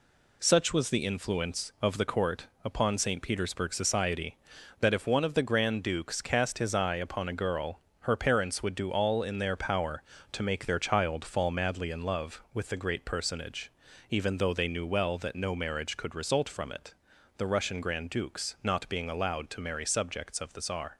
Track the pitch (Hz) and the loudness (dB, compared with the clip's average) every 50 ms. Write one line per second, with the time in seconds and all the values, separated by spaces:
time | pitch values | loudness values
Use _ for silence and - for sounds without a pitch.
0 | _ _ _ _ _ _ _ _ - - 170 170 - - - 160 131 - - 110 | _ _ _ _ _ _ _ _ 6 6 6 8 6 4 2 2 2 4 2 2
1 | 78 98 98 95 - - 98 87 85 87 90 - - - _ _ - 104 95 98 | 2 0 -2 -2 0 0 0 2 0 0 -2 -6 -8 -8 _ _ 2 2 4 2
2 | 101 - - 110 98 85 82 - - - _ _ - 110 - - 113 104 104 98 | 0 2 4 2 2 2 0 -4 -10 -18 _ _ -10 -6 0 2 2 2 4 2
3 | - 104 92 85 - - 110 98 90 85 - - 90 85 - - 92 - - 104 | 0 0 0 -2 -2 -2 -2 0 0 -4 -2 -4 -4 -4 -2 -2 0 0 2 2
4 | 95 90 85 82 82 76 - _ _ - - - - - - _ - 107 104 95 | 2 2 0 -2 -4 -8 -10 _ _ -20 -20 -20 -20 -20 -2 _ 4 4 4 4
5 | - 117 120 139 156 165 143 160 135 113 117 113 110 113 110 107 92 101 92 85 | 2 2 2 2 2 2 2 0 2 4 4 4 4 4 2 0 0 0 0 0
6 | 80 - - - - - - 120 123 120 - - 120 104 104 101 95 90 87 87 | -2 -4 -6 -8 -2 2 2 2 2 2 0 -2 -2 0 2 2 2 2 0 -2
7 | 90 - - 101 92 90 87 85 98 92 87 78 73 80 - - _ _ _ _ | -4 -4 -4 -4 -4 -4 -2 0 0 0 0 0 -2 -4 -6 -10 _ _ _ _
8 | - - 113 - - 139 123 110 95 90 - - - 101 95 - 98 92 - 98 | 0 0 0 2 4 4 4 4 2 0 -4 -2 -4 -4 -2 -2 -2 0 2 2
9 | 104 107 110 110 85 98 101 98 98 95 95 - - - 98 95 85 78 76 - | 2 2 2 0 0 -2 -2 -2 0 0 0 -2 0 0 2 2 2 0 -4 -8
10 | _ - - - - - - - 104 101 98 92 - - 90 85 - - 104 104 | _ -18 -20 -20 -16 -12 -6 -4 0 0 0 -2 0 -2 0 0 2 2 4 4
11 | 95 82 80 80 - - - 98 90 87 87 87 92 92 92 92 90 82 80 82 | 4 2 0 -4 -8 -4 0 0 2 2 2 2 0 0 -2 -2 -4 -4 -4 -2
12 | 85 95 95 82 78 80 - - - _ - 113 101 - 104 90 95 92 85 - | -2 -2 0 -2 -2 -6 -10 -16 -18 _ -6 -6 -4 -2 -4 -2 -2 -2 -2 -2
13 | - - - 87 - - 90 82 80 - - - - - _ _ - - - - | -4 -4 -4 -2 -2 -2 -4 -4 -8 -8 -8 -10 -12 -12 _ _ -20 -20 -20 -20
14 | - _ - 104 92 98 95 90 98 92 87 87 87 85 85 85 85 82 95 101 | -6 _ -2 2 2 2 2 4 2 4 4 2 0 0 0 -2 -2 0 0 2
15 | 95 87 87 85 92 82 - 90 95 95 90 87 85 80 78 76 78 - - - | 2 0 0 -2 -4 -6 -4 -2 -2 -2 -2 -2 -2 -2 -2 -4 -4 -6 -6 -6
16 | - - - 82 78 - 135 143 143 - - - 80 65 - - _ - - _ | -8 -6 -6 -6 -2 0 2 2 0 -2 -6 -8 -8 -6 -8 -10 _ -14 -20 _
17 | _ _ - - - _ _ - 101 95 101 101 - - 95 90 85 90 85 80 | _ _ -20 -20 -20 _ _ -4 0 2 2 2 2 0 -4 -2 -2 -2 -2 -2
18 | 82 87 - 123 95 69 _ - - - - _ - 107 92 90 - - 98 87 | -4 -4 -4 -4 -4 -4 _ -8 -8 -8 -8 _ 0 2 2 2 0 -2 -4 -4
19 | 85 85 80 85 95 92 85 78 76 - - - 87 85 80 76 76 - - 113 | -2 -4 -2 0 0 0 0 -2 -6 -8 -10 -8 -6 -6 -4 -4 -2 0 0 0
20 | 98 87 - 80 76 - - - 95 - - - - - 90 82 76 - - | 0 -2 -6 -10 -10 -8 -8 -8 -8 -8 -10 -10 -6 -6 -4 -4 -6 -6 -8